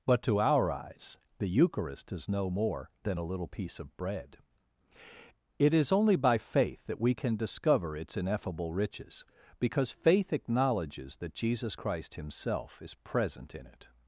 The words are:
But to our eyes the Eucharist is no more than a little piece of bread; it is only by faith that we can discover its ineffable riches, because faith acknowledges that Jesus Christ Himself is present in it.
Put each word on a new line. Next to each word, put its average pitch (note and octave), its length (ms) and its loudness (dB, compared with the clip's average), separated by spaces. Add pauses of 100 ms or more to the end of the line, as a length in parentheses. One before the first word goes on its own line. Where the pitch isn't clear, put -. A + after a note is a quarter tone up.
But B2 180 4
to G#2 180 4
our A#2 300 4
eyes - 460 -10 (220)
the G2 100 0
Eucharist F#2 640 0
is F2+ 180 -6
no G2 220 0
more F2+ 380 -2 (140)
than F#2+ 140 -2
a E2+ 100 -2
little F2+ 220 -4
piece - 320 -8
of D#2 180 -12
bread; F2+ 420 -6 (1200)
it D3 160 4
is D#3+ 180 4
only G#3 240 4
by B2+ 220 4
faith - 480 0
that - 160 -4
we A#2+ 140 4
can A#2 200 -2
discover G#2 600 0
its D#2+ 180 -8
ineffable F2+ 600 -2
riches, - 500 -4 (340)
because B2+ 320 0
faith F#3 420 2
acknowledges A2+ 840 -2
that E2+ 180 -8
Jesus A2+ 420 -2
Christ - 440 -6
Himself D#2 680 -6
is E2 140 -12
present - 580 -4
in C2+ 140 -14
it. - 220 -20 (180)